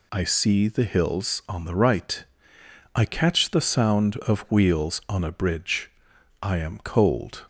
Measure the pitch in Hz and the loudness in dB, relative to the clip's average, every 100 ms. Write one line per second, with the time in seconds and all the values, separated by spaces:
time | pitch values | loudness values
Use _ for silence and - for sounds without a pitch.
0 | _ 101 87 - 107 101 104 117 117 92 | _ -4 -2 0 2 2 2 0 0 0
1 | 82 87 - - - 92 80 87 123 95 | 0 -2 -4 -8 -8 -8 -4 2 2 2
2 | - - - _ _ - - - _ - | -4 -12 -12 _ _ -20 -20 -20 _ -2
3 | 107 - 165 175 - 170 - - 110 104 | -2 0 0 0 0 0 0 0 2 2
4 | 104 104 - 104 - 107 92 80 78 - | 0 -2 -2 -2 2 4 4 4 -2 -6
5 | - 95 82 82 92 82 - - - _ | -4 -2 -2 -2 -2 -2 -4 -6 -6 _
6 | _ _ _ _ 101 90 80 107 - 120 | _ _ _ _ -4 -2 -4 -8 -2 4
7 | 98 60 58 - | 4 2 -6 -14